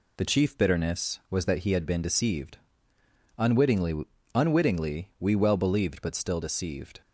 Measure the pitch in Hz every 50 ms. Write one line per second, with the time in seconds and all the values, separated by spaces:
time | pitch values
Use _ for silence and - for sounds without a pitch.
0 | _ _ _ - 95 - - 139 147 139 - - 104 92 90 85 82 85 87 -
1 | - - - - _ _ 95 95 85 - 92 76 82 101 92 90 82 80 87 85
2 | 82 90 - - 117 117 92 73 67 - - - _ _ _ _ _ _ _ _
3 | _ _ _ _ _ _ _ - 113 120 120 117 143 135 113 95 87 82 80 76
4 | 76 _ _ _ _ _ _ 117 147 165 151 165 170 135 92 82 80 76 73 80
5 | 92 _ _ _ 92 98 107 101 101 104 104 90 98 92 92 107 101 82 69 -
6 | - 82 - - - - 87 82 76 78 - - 92 85 69 69 69 - - -
7 | _ _